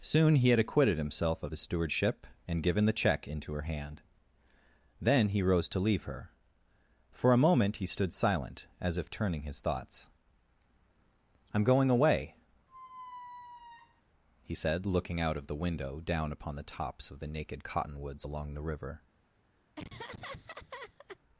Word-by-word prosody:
Soon 155 Hz, 0 st, +5 dB
he 125 Hz, -1 st, +5 dB
had 120 Hz, -2 st, +6 dB
acquitted 110 Hz, -, +4 dB
himself 80 Hz, +2 st, -1 dB
of -, -, -6 dB
his -, -, -2 dB
stewardship 85 Hz, -3 st, -1 dB, 0.2 s
and 85 Hz, -2 st, -2 dB
given 105 Hz, +4 st, +3 dB
the 110 Hz, -, +3 dB
check 110 Hz, -, +2 dB
into 75 Hz, 0 st, -7 dB
her 75 Hz, 0 st, -5 dB
hand. 75 Hz, -1 st, -7 dB, 1.0 s
Then 115 Hz, -7 st, +4 dB
he 100 Hz, -1 st, 0 dB
rose 90 Hz, -2 st, +3 dB
to 95 Hz, -, -2 dB
leave 100 Hz, -3 st, +1 dB
her. -, -, -10 dB, 0.8 s
For 125 Hz, 0 st, +4 dB
a -, -, +6 dB
moment 125 Hz, -, +4 dB
he 95 Hz, -, -4 dB
stood 95 Hz, -1 st, 0 dB
silent, -, -, 0 dB
as 90 Hz, -1 st, -1 dB
if 85 Hz, -, -4 dB
turning 90 Hz, -9 st, -3 dB
his 75 Hz, -1 st, -4 dB
thoughts. -, -, -4 dB, 1.5 s
"I'm 105 Hz, 0 st, +2 dB
going 130 Hz, +2 st, +5 dB
away," 130 Hz, +6 st, +3 dB, 2.0 s
he -, -, -7 dB
said, 85 Hz, +5 st, 0 dB
looking 90 Hz, -3 st, -1 dB
out 80 Hz, -1 st, 0 dB
of 70 Hz, -1 st, -9 dB
the 75 Hz, -, -5 dB
window 75 Hz, -4 st, -5 dB
down 80 Hz, -3 st, -3 dB
upon 75 Hz, 0 st, -9 dB
the 75 Hz, -, -9 dB
tops -, -, -5 dB
of 70 Hz, -, -17 dB
the 75 Hz, -, -9 dB
naked 75 Hz, 0 st, -9 dB
cottonwoods 70 Hz, -1 st, -6 dB
along 75 Hz, 0 st, -8 dB
the 75 Hz, 0 st, -9 dB
river. 80 Hz, -2 st, -8 dB
85 Hz, 150 wpm, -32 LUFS, 75-105 Hz, 2.0 s, had